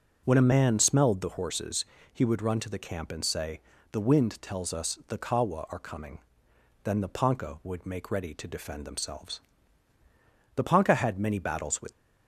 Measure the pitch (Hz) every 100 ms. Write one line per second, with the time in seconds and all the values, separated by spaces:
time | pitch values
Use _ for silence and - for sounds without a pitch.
0 | _ _ - 131 127 135 131 107 - 139
1 | 135 95 90 - 87 - 76 - - -
2 | - - 120 113 110 110 110 98 - 85
3 | 80 82 - 87 80 80 _ _ _ 110
4 | 104 151 113 - - 95 90 82 82 -
5 | - 110 - 120 113 78 78 85 - 78
6 | 76 - _ _ _ _ _ _ - 101
7 | 95 - 127 131 76 80 95 90 92 92
8 | - 101 87 73 82 - - 73 71 67
9 | - 71 - - _ _ _ _ _ _
10 | _ _ _ _ _ - - 175 196 156
11 | 120 98 107 101 80 80 76 - - _
12 | _ _